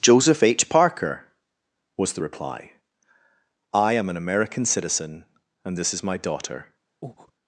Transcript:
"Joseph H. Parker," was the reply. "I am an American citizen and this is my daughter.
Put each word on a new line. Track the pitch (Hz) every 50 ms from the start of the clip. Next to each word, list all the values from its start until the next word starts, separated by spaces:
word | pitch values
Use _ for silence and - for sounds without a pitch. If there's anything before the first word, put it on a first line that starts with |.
"Joseph | - - 120 127 131 160 156 -
H. | 113 110 123 - -
Parker," | - - 160 175 170 - - - 78 69 - - _ _ _ _ _ _ _ _ _ _ _ _ _ _
was | - 95 - -
the | 92
reply. | 82 73 - - 76 69 64 - - - _ _ _ _ _ _ _ _ _ _ _ _ _ _ _ _ _ _ _ _ -
"I | 104 104 107 117
am | 117 101
an | 92 87
American | 85 85 90 95 104 110 - - 127 123
citizen | - - 101 82 85 - - 82 78 78 82 - _ _ _ _ _ _ _ _
and | 95 90
this | 87 85 - -
is | 90
my | - 98 92
daughter. | 90 - 87 78 71 - - 65 65 - _ _ _ _ _ _ _ - 131 - _ - _ _ _ _